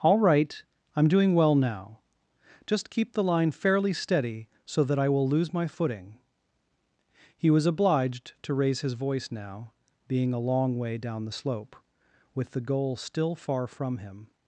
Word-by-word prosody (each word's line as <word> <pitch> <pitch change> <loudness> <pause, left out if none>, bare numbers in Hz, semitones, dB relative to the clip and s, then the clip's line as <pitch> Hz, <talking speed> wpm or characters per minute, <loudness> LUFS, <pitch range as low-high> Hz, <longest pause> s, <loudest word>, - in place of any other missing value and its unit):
"All 160 +6 +7
right. 155 -8 +3 0.3
I'm 150 +1 +6
doing 190 +2 +5
well 155 -3 +6
now. 110 -6 -1 0.7
Just 215 -1 -1
keep 225 +1 -2
the 210 -3 0
line 165 -3 +3
fairly 195 +4 +2
steady 120 - -2 0.2
so 155 - 0
that 145 +1 0
I 140 0 +2
will 140 -1 +2
lose 155 +4 +1
my 170 -2 -1
footing." 115 - -5 1.2
He 160 - +3
was 155 +1 +5
obliged 150 -9 +1
to 145 - -3
raise 135 -1 +1
his 135 -3 -3
voice 135 +1 -4
now, 110 +1 -11 0.4
being 130 -1 0
a 120 - -3
long 130 0 0
way 115 -1 -4
down 110 -2 -7
the 110 - -9
slope, 110 -1 -6 0.6
with 130 -2 -5
the 130 - -3
goal 135 +1 -2
still 160 +8 -3
far 135 -6 -4
from 125 +1 -6
him. 100 +1 -16
135 Hz, 170 wpm, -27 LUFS, 120-160 Hz, 1.2 s, All